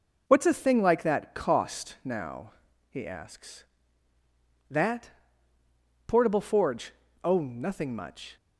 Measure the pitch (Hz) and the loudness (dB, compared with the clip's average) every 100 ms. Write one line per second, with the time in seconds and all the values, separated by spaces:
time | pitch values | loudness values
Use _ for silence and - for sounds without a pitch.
0 | _ _ _ 285 349 - 269 247 190 165 | _ _ _ 6 6 2 2 4 4 2
1 | 165 143 - - - 143 90 - - - | 0 -2 -4 -8 2 2 0 -10 -14 -12
2 | 131 113 80 64 107 _ _ _ _ 143 | -8 -8 -8 -10 -16 _ _ _ _ -12
3 | 104 90 92 - - - _ _ _ _ | -10 -12 -14 -20 -20 -20 _ _ _ _
4 | _ _ _ _ _ _ _ 147 202 240 | _ _ _ _ _ _ _ -2 0 -2
5 | - _ _ _ _ _ _ _ _ _ | -12 _ _ _ _ _ _ _ _ _
6 | - 233 233 202 - 208 165 117 - _ | 0 4 4 2 2 2 2 -2 -12 _
7 | _ _ 170 185 139 120 160 185 143 113 | _ _ 0 2 0 -6 -8 -6 -6 -6
8 | 85 - - - _ | -8 -14 -20 -20 _